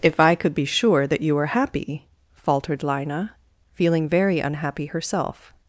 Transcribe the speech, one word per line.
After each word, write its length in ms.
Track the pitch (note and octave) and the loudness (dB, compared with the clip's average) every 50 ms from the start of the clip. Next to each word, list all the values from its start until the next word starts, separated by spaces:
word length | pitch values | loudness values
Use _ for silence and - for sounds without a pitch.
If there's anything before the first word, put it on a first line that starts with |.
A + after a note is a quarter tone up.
If 180 | - E3 D#3 - | 2 2 4 6
I 160 | D#3+ E3 E3+ | 6 6 6
could 200 | E3+ - E3 C#3+ | 4 0 -2 0
be 100 | - C#3+ | 0 -4
sure 420 | - - - - A3+ F#3 C#3 C#3 | -2 -2 0 2 4 4 4 2
that 140 | C#3+ D3+ - | 0 -2 0
you 140 | D3+ D#3 D3 | 0 0 0
were 120 | D3 D3 | 0 0
happy,' 600 | C#3+ - A#3+ C4+ C#4 - - - - D3 D#3 _ _ _ _ _ _ _ | 0 0 -2 -2 -2 -4 -8 -6 -6 -10 -10 _ _ _ _ _ _ _
faltered 480 | - - - C#3+ C#3 - - D3 C#3 | -6 -2 -2 -2 -2 -2 -4 -6 -4
Lina, 520 | - D3 C#3+ C#3 C#3 D3 C#3+ D#3+ G3 G#3+ - _ _ _ _ _ _ _ _ | -2 -4 -4 -4 -4 -6 -6 -6 -6 -8 -10 _ _ _ _ _ _ _ _
feeling 340 | - E3+ E3+ E3 D#3+ D#3 D3+ | 0 2 2 2 2 0 2
very 320 | E3+ F3+ G3 G3 F3+ D3+ | 2 2 2 2 0 0
unhappy 460 | - C#3+ D3+ D3 D#3+ C#3+ - - C#3+ | -2 -2 -4 -4 -6 -6 -6 -6 -10
herself. 680 | D3 - C3+ - - - F3+ C3 - - - - - - _ _ | -6 -6 -8 -6 -4 -2 -2 -2 -4 -6 -12 -20 -20 -20 _ _